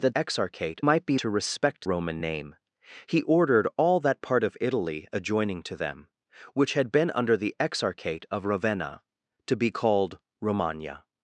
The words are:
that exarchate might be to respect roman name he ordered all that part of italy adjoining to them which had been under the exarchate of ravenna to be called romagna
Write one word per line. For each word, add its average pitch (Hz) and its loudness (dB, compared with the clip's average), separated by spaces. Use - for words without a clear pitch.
that 131 2
exarchate - -4
might 151 2
be 139 0
to 117 -2
respect 104 -2
roman 85 -2
name 76 -6
he 165 0
ordered 139 4
all 175 4
that 139 0
part 123 2
of - -2
italy 90 -2
adjoining 101 -2
to 92 -10
them 73 -8
which 139 2
had 131 0
been 156 2
under 117 2
the 104 -2
exarchate 92 -4
of 98 -4
ravenna 95 -2
to 123 0
be 113 2
called 98 0
romagna 80 -4